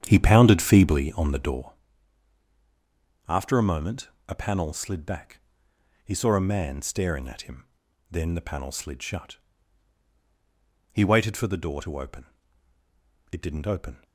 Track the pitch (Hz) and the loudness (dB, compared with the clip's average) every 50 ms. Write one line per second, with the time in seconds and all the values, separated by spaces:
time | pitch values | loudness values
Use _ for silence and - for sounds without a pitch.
0 | - - 104 95 - - 107 113 123 110 104 - - - 110 98 92 - 78 71 | 4 6 4 6 8 8 8 8 10 8 8 4 6 6 8 8 8 6 4 0
1 | 69 73 - - 80 71 69 69 69 76 65 64 65 - _ _ _ _ _ _ | -2 -4 -4 -4 -2 -2 -2 -2 -4 -4 -6 -6 -10 -14 _ _ _ _ _ _
2 | _ _ _ _ _ _ _ _ _ _ _ _ _ _ _ _ _ _ _ _ | _ _ _ _ _ _ _ _ _ _ _ _ _ _ _ _ _ _ _ _
3 | _ _ _ _ _ - 82 95 - - 135 123 110 95 85 78 73 90 120 139 | _ _ _ _ _ -4 -4 -4 0 0 2 2 2 2 0 0 -2 -6 -8 -8
4 | - - _ _ _ - - - - 104 101 95 85 78 76 - - - 98 90 | -14 -18 _ _ _ -12 -12 -8 -4 -4 -2 -2 -2 -4 -6 -10 -8 -8 -8 -8
5 | 76 - 95 80 - _ - _ _ _ _ _ _ _ _ _ _ _ _ _ | -6 -8 -10 -10 -10 _ -20 _ _ _ _ _ _ _ _ _ _ _ _ _
6 | _ - 98 - - 117 104 95 95 95 101 101 85 69 67 71 - - - - | _ -8 -6 -2 0 2 2 2 2 0 -2 -2 -4 -4 -6 -8 -8 -6 -4 -2
7 | 95 90 80 69 65 67 - - - - - 65 - _ _ _ _ _ _ _ | -2 -2 -2 -4 -8 -12 -14 -16 -16 -18 -18 -20 -20 _ _ _ _ _ _ _
8 | _ _ - 85 80 82 85 85 - - - 69 67 65 65 - - - 69 65 | _ _ -6 -6 -4 -4 -4 -6 -8 -8 -10 -10 -10 -10 -12 -12 -12 -12 -14 -12
9 | - - - 87 - - - _ _ _ _ _ _ _ _ _ _ _ _ _ | -10 -10 -10 -10 -12 -14 -20 _ _ _ _ _ _ _ _ _ _ _ _ _
10 | _ _ _ _ _ _ _ _ _ _ _ _ _ _ _ _ _ _ _ 107 | _ _ _ _ _ _ _ _ _ _ _ _ _ _ _ _ _ _ _ 0
11 | 104 95 110 113 - 110 98 - 120 98 98 85 80 80 71 71 - 85 73 69 | 2 4 4 2 2 -2 -4 -6 -4 -4 -4 -6 -6 -8 -8 -8 -8 -8 -8 -8
12 | 67 64 - - - _ _ _ _ _ _ _ _ _ _ _ _ _ _ _ | -10 -12 -14 -20 -20 _ _ _ _ _ _ _ _ _ _ _ _ _ _ _
13 | _ _ _ _ _ _ - 82 - 85 73 76 73 104 101 85 - 76 60 - | _ _ _ _ _ _ -14 -10 -8 -8 -6 -6 -4 -4 -6 -6 -8 -12 -16 -16
14 | _ _ | _ _